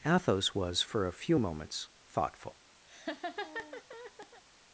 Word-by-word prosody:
Athos 160 Hz, -, +5 dB
was 90 Hz, -2 st, +3 dB
for 95 Hz, -, +1 dB
a 90 Hz, -, -4 dB
few 165 Hz, -, +3 dB
moments 80 Hz, -, -1 dB, 0.2 s
thoughtful. -, -, -3 dB
95 Hz, 90 wpm, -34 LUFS, -, 0.2 s, Athos